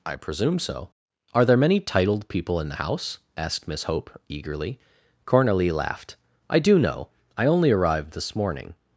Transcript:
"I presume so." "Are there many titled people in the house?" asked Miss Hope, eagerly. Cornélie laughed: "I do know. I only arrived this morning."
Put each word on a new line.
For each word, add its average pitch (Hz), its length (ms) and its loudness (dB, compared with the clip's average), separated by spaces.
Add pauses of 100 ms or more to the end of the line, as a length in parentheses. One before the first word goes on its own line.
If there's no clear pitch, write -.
"I 78 100 -6
presume 101 440 -2
so." - 300 -10 (440)
"Are 120 120 4
there 123 120 6
many 165 220 4
titled 101 480 0
people 87 320 -2
in 76 100 -6
the 69 60 -10
house?" 80 460 -6 (180)
asked - 300 -6
Miss 78 180 -8
Hope, 80 260 -4 (200)
eagerly. 76 500 -8 (460)
Cornélie 98 480 4
laughed: - 420 -6 (340)
"I 170 100 2
do 196 200 4
know. - 300 -2 (280)
I 110 80 0
only 160 260 4
arrived 80 420 0
this - 220 -10
morning." 80 380 -6 (240)